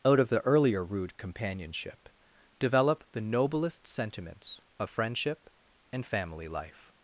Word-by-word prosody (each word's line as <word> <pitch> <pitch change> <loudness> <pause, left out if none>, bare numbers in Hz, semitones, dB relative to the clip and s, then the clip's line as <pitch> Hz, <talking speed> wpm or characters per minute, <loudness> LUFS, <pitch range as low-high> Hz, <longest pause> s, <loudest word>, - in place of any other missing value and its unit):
Out 135 +1 +8
of 130 -4 +5
the 115 - +4
earlier 130 -8 +5
rude 90 0 -5
companionship 90 -3 -7 0.5
develop 135 +4 +4
the 115 - -5
noblest 135 +6 0
sentiments 105 -8 -4 0.2
of - - -3
friendship 120 +7 -2 0.4
and 130 -1 -5
family 80 -4 -4
life. 80 - -10
115 Hz, 130 wpm, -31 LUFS, 95-135 Hz, 0.5 s, Out